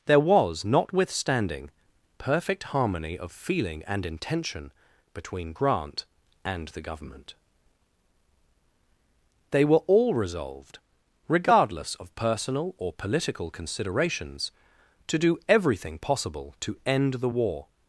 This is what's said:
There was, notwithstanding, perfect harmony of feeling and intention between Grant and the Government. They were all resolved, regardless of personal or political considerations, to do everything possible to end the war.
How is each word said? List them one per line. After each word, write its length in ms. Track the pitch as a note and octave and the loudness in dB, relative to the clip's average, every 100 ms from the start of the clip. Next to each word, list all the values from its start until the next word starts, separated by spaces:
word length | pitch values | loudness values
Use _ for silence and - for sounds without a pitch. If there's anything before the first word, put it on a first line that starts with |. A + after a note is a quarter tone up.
There 140 | - D3 | 6 4
was, 460 | D3+ G3 G2 D#2+ | 6 4 4 -2
notwithstanding, 1040 | G2+ C#3+ - F3+ F#3 - - B2+ G2 C#2+ C#2 _ _ _ _ _ | 2 2 2 0 0 -2 0 0 0 -4 -12 _ _ _ _ _
perfect 460 | - D#3+ - F#3+ | 0 0 0 -6
harmony 540 | - C#3 A#2+ F2 D#2+ F2 | -2 0 0 0 -6 -8
of 140 | F2+ | -10
feeling 520 | - - F3+ F#2+ D#2+ E2+ | -10 -4 -2 -2 -6 -4
and 200 | G2+ F2 | -4 -4
intention 680 | D#2+ - E3 D#3 E2 C#2+ _ _ _ _ | -8 -4 -4 -4 -10 -14 _ _ _ _
between 400 | - - F#2+ E2 | -14 -8 -8 -8
Grant 540 | D#2+ C#3 G#2 D2+ - - _ _ _ | -2 0 0 -4 -12 -14 _ _ _
and 240 | F#2+ F2+ D#2 | -6 -6 -8
the 120 | - | -10
Government. 520 | D#2+ D#2+ C2 C2 - - _ _ _ _ _ _ _ _ _ _ _ _ _ _ _ _ _ _ _ _ _ | -10 -10 -12 -16 -20 -20 _ _ _ _ _ _ _ _ _ _ _ _ _ _ _ _ _ _ _ _ _
They 120 | C#3 | 4
were 180 | D3 D#3 - | 6 6 6
all 260 | G3+ B3 | 6 6
resolved, 680 | C#3 F#2+ F2 C#2 C#2 - - _ _ _ _ - | 2 -2 -4 -8 -12 -18 -20 _ _ _ _ 0
regardless 680 | E3+ F3 A3 B2+ E2 C#2+ - | 0 6 6 6 -2 -8 -12
of 180 | F2 - | -14 -2
personal 600 | A2+ A2 - C3+ F3+ - | -2 0 -2 -4 -4 -6
or 140 | F2+ | -8
political 580 | - G2 C#3+ - - E2+ | -6 -2 -2 -2 -6 -8
considerations, 1000 | - E2 - G2 G2+ E3+ - D2 C#2 - _ _ _ _ _ - | -8 -10 -6 -2 0 0 -2 -8 -8 -10 _ _ _ _ _ -4
to 100 | D#3+ | 2
do 220 | E3+ E3+ - | 4 2 4
everything 500 | G#3+ E3+ G2+ D#2+ D#2+ | 4 4 0 -4 -8
possible 580 | - C#3 - D2+ C#2 - | -2 -2 -2 -8 -12 -8
to 180 | - - - | -8 -6 -2
end 300 | C3+ C#3 B2+ | 0 0 0
the 140 | B2 | -2
war. 400 | A#2+ A2 D2 - _ | 0 0 -2 -12 _